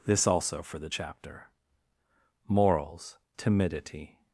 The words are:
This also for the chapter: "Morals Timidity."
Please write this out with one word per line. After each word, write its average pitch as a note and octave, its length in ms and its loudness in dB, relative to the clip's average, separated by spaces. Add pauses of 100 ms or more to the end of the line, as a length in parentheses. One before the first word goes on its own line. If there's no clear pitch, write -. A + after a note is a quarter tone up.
This G#2 200 4
also E2 380 0
for - 160 -12
the D2+ 100 -8
chapter: - 600 -12 (960)
"Morals F2 680 2 (140)
Timidity." E2 880 -2 (140)